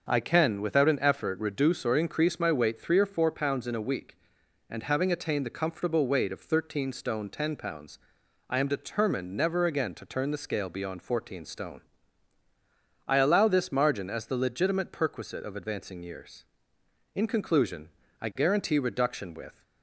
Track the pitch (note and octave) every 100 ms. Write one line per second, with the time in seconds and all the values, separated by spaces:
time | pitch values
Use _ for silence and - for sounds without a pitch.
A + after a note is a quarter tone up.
0 | - B2 - F3 C#3+ G2+ G#2 C#3 D3 C#3+
1 | C#3+ C#3 G2+ F#2 G#2+ G2+ D3+ F3 A#2+ C3+
2 | E3 - E3+ - E3+ C#3 A2+ A#2 - F3+
3 | G3 - D#3+ D#3 D3 C3+ A#2+ A#2 G#2+ B2+
4 | - _ _ _ _ _ _ A2+ G#2 D3
5 | F#3 F3 - D3 B2+ - E3 - F3 D#3+
6 | C3 C3+ G2+ F#2 - D#3+ - D3+ C3+ B2
7 | B2+ A2 G#2 - D3+ D#3 G2+ D#2 D#2 -
8 | _ _ _ _ _ B2+ C#3 C3+ - -
9 | G#3+ A2 F2+ G2+ D#3+ E3+ F3 C#3+ G#2+ E2+
10 | A#2+ C3 C#3 D3 - A2 F#2+ F#2 G2 F#2
11 | - A#2+ - F#2 D#2 - F#2 C#2+ _ _
12 | _ _ _ _ _ _ _ _ _ _
13 | - C#3 C3+ F3+ A3 F#3 F3 C3+ D3+ A2+
14 | F#2 A#2 - B2+ B2+ B2 F#3 F#3+ - -
15 | D#3+ - G#2 E2+ G#2+ G2 F#2+ G2+ - F2+
16 | F2 C#2+ - - _ _ _ _ _ _
17 | _ F3 A3 A3 - D#3+ A2+ E2 D#2 _
18 | _ _ A2+ A#2 D#3 G3+ - D3+ B2 G2+
19 | B2 - A#2+ D#2+ C#2 - _ _